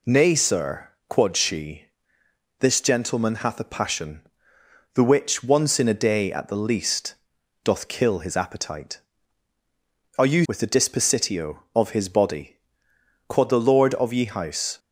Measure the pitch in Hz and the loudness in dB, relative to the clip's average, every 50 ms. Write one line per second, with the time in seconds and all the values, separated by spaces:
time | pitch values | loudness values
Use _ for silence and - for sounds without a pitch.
0 | _ 120 123 139 156 180 165 135 - - 107 87 76 69 - - - _ _ _ | _ 4 4 6 6 4 4 2 0 0 0 -2 -2 -4 -6 -8 -12 _ _ _
1 | _ _ - - 117 98 87 - - - 95 78 76 76 78 - _ _ _ _ | _ _ 2 2 2 2 2 -2 -2 -2 -4 -6 -8 -10 -12 -14 _ _ _ _
2 | _ _ _ _ _ _ _ _ _ _ _ _ - 131 - - - - 127 120 | _ _ _ _ _ _ _ _ _ _ _ _ 0 2 2 2 2 2 0 0
3 | 113 - - 120 113 110 113 110 - 120 110 - - _ - - 104 - - - | 0 -4 -2 -2 0 -2 -2 -2 -4 -6 -4 -4 -12 _ -4 -4 -4 -4 -4 -6
4 | 80 76 76 78 _ _ _ _ _ _ _ _ _ _ _ _ _ _ _ - | -8 -10 -12 -16 _ _ _ _ _ _ _ _ _ _ _ _ _ _ _ 2
5 | 123 120 143 135 - - - - - 120 143 147 156 143 - - 127 117 107 - | 6 6 4 4 4 -2 -6 -6 2 2 2 2 4 0 0 0 2 0 0 2
6 | - 110 107 107 101 92 - 73 - - 101 104 107 110 117 98 - - - - | 0 0 2 0 -2 -2 -4 -6 -8 -6 -6 -4 -2 -2 -2 -2 -2 -4 -6 -4
7 | - - - _ _ _ _ _ _ _ _ _ _ 110 98 - - - - - | -8 -12 -16 _ _ _ _ _ _ _ _ _ _ 0 0 0 -4 -12 -2 0
8 | 127 117 98 87 85 92 - 90 90 - - - - - 80 76 69 - - - | 0 0 0 -2 -6 -4 -4 -4 -4 -4 -8 -10 -10 -10 -10 -12 -12 -16 -18 -20
9 | _ _ _ _ _ _ _ _ _ _ _ _ _ _ _ _ _ _ _ _ | _ _ _ _ _ _ _ _ _ _ _ _ _ _ _ _ _ _ _ _
10 | _ _ _ - 131 135 147 175 170 143 101 - 117 107 - 131 - - - 131 | _ _ _ 0 0 2 4 2 0 0 -2 -4 -4 0 2 0 0 0 -2 -2
11 | - - - 117 - - 104 87 80 76 76 - _ _ _ 117 110 - - 110 | 0 0 0 -2 -2 -4 -4 -6 -6 -8 -10 -14 _ _ _ 0 0 2 0 -4
12 | 98 92 - 107 101 92 78 76 71 - _ _ _ _ _ _ _ _ _ _ | -4 0 2 2 2 2 -2 -10 -10 -16 _ _ _ _ _ _ _ _ _ _
13 | _ _ _ _ _ _ - - 131 110 131 120 113 131 135 135 135 131 135 - | _ _ _ _ _ _ 0 0 2 4 2 2 4 4 4 4 4 2 2 -2
14 | 127 113 120 123 123 107 - 101 87 78 - - - - - - _ _ | -4 -2 -2 -2 -2 -2 -4 -8 -8 -6 -6 -6 -8 -8 -10 -12 _ _